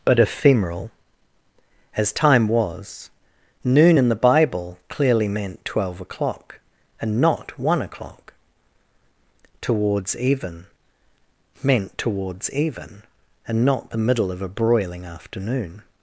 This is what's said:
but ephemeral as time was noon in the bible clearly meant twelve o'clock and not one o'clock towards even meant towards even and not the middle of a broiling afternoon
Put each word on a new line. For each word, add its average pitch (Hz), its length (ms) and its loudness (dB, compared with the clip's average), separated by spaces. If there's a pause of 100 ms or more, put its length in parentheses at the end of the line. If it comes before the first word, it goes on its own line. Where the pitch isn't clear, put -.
but 127 160 4
ephemeral 107 720 2 (1040)
as 107 160 0
time 131 360 4
was 98 640 -2 (520)
noon 151 360 6
in 127 100 4
the 117 80 4
bible 120 640 2 (100)
clearly 117 380 2
meant 101 380 -6
twelve 92 340 -4
o'clock - 640 -8 (400)
and 110 200 -2
not - 380 0
one 147 220 -2
o'clock - 520 -12 (1300)
towards 104 540 0
even 117 520 -2 (920)
meant 120 360 0
towards 98 560 -4
even 110 500 -6 (440)
and 113 180 0
not 135 260 0
the 120 60 -6
middle 110 340 0
of 92 100 -8
a 95 60 -4
broiling 98 580 0
afternoon 98 800 -8 (200)